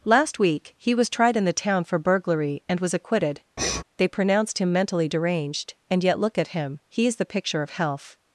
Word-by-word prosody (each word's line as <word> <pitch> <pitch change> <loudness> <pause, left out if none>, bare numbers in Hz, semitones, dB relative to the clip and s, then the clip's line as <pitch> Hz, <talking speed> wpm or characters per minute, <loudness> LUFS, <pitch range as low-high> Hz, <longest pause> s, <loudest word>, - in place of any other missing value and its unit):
"Last 235 +7 +4
week 165 -8 +1
he 240 +1 +1
was 240 -2 +2
tried 235 0 +4
in 205 - +2
the 175 - +2
town 195 -1 +1
for 175 +1 -1
burglary 165 -5 0
and 180 -1 0
was 180 0 -1
acquitted; 165 -5 -1 0.6
they 185 -1 +4
pronounced 200 +3 +1
him 180 -3 +1
mentally 180 -3 +1
deranged, 160 -2 -2 0.2
and 185 0 +2
yet 185 -1 +3
look 210 -2 -1
at 170 +1 -1
him, 145 -1 -5
he 230 +1 0
is 245 -2 +1
the 190 - -3
picture 180 -6 -2
of 145 - -4
health. 145 -5 -5
180 Hz, 210 wpm, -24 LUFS, 165-210 Hz, 0.6 s, Last